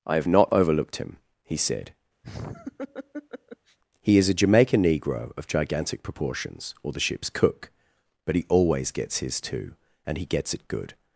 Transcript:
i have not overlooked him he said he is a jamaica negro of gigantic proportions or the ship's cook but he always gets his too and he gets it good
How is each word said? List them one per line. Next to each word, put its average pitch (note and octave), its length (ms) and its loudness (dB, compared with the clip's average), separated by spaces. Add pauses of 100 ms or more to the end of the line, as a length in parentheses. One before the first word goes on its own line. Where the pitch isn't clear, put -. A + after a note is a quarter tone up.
i D#2 100 0
have D#2+ 140 0
not F2+ 260 6
overlooked D#2+ 440 2
him - 220 -12 (260)
he D#2 120 -6
said G#1+ 360 -6 (2000)
he G#2 160 4
is F#2+ 120 4
a G2 40 2
jamaica G#2+ 440 6
negro C#2+ 600 0
of - 100 -12
gigantic D2+ 560 -4
proportions - 720 -8 (100)
or C#2+ 100 -8
the - 60 -10
ship's - 300 -6
cook - 420 0 (540)
but E2 100 -2
he F2 140 0
always E2 420 2
gets - 280 -6
his - 220 -6
too - 340 -10 (300)
and D#2 120 -6
he E2 80 -6
gets - 280 -4
it - 140 -12
good G1+ 280 -8 (200)